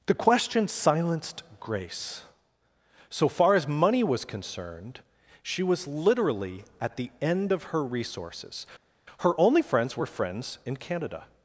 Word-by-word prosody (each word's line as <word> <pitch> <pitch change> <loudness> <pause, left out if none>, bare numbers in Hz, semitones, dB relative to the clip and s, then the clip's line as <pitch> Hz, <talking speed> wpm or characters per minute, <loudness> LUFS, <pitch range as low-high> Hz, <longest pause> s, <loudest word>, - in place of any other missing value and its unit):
The 200 - +4
question 235 -1 +4
silenced 165 -6 +1 0.2
Grace. 100 -6 -6 0.9
So - - +2
far 180 +2 +5
as 180 -8 +3
money 175 +12 +4
was 125 - 0
concerned, 95 +2 -10 0.4
she 180 - -3
was 180 -2 +1
literally 120 - +1 0.2
at 115 - -5
the 125 -1 -6
end 180 +7 0
of 190 - 0
her 160 -2 -1
resources. 120 - -7 0.5
Her 175 -2 +3
only 330 - +7
friends 125 - 0
were - - -1
friends 110 +8 -5
in 130 +2 -5
Canada. 170 +1 -6
155 Hz, 135 wpm, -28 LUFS, 115-185 Hz, 0.9 s, only